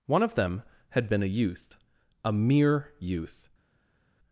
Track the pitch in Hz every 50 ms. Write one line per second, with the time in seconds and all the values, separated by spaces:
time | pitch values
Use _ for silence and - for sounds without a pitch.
0 | _ - 139 180 226 220 - - 98 87 90 104 - - _ _ _ _ - 131
1 | 120 101 110 101 101 95 95 117 117 92 87 - - _ - _ _ _ _ _
2 | _ _ _ _ - 113 107 104 107 120 139 147 147 147 147 143 143 - - _
3 | 92 90 92 82 80 - - - - _ _ _ _ _ _ _ _ _ _ _
4 | _ _ _ _ _ _